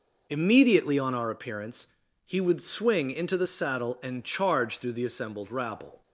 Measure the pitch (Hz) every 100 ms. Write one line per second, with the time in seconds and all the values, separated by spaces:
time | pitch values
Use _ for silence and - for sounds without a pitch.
0 | _ _ _ 147 175 247 262 180 147 139
1 | 131 127 117 107 120 104 107 - - _
2 | _ _ _ 185 180 170 - - 226 196
3 | 135 135 175 185 175 - 151 127 120 127
4 | 131 127 - - 190 151 117 - 123 117
5 | 120 - 113 104 98 127 120 104 73 -
6 | _